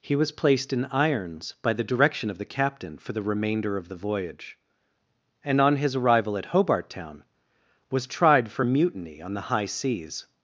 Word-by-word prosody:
He 145 - -1
was 150 +1 +1
placed 135 -3 +1
in 125 0 0
irons 130 - -1
by 115 - +1
the 120 +2 -3
direction 125 -1 +2
of 95 - -12
the 105 - -9
captain 135 - -3
for - - -10
the 110 - -3
remainder 105 0 -2
of 90 -3 -9
the 95 - -11
voyage, 100 0 -6 0.9
and 140 -1 +2
on 140 +1 +6
his 145 -1 -1
arrival 115 -5 +3
at - - -8
Hobart 190 +2 +1
Town 75 -5 -13 0.7
was 130 -1 -1
tried 140 -5 +5
for 130 +5 -1
mutiny 120 - 0
on 95 +3 -8
the 100 -1 -7
high 105 -1 0
seas. 100 - -5
115 Hz, 185 wpm, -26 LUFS, 100-140 Hz, 0.9 s, on